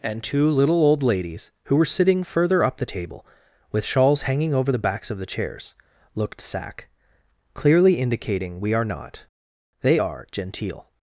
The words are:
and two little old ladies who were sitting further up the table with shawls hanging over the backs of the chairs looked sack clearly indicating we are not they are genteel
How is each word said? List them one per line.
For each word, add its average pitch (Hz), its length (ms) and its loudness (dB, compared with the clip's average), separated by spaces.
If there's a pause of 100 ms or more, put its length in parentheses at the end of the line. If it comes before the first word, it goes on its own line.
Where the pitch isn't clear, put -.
and 113 200 -6
two 147 260 2
little 147 260 4
old 151 280 4
ladies 92 480 -2 (140)
who 143 100 2
were 156 100 4
sitting 185 380 2
further 175 400 2
up 127 140 0
the - 80 -4
table - 420 -8 (460)
with 107 120 -2
shawls 139 400 2
hanging 147 300 -2
over 131 180 0
the 123 80 0
backs 101 320 -4
of 104 80 -6
the 95 80 -6
chairs - 480 -8 (420)
looked 107 240 -4
sack - 480 -8 (680)
clearly 170 440 4
indicating 98 640 -4
we 104 140 0
are 113 120 0
not - 400 -10 (560)
they 131 180 2
are 80 340 -4
genteel 92 560 -8 (160)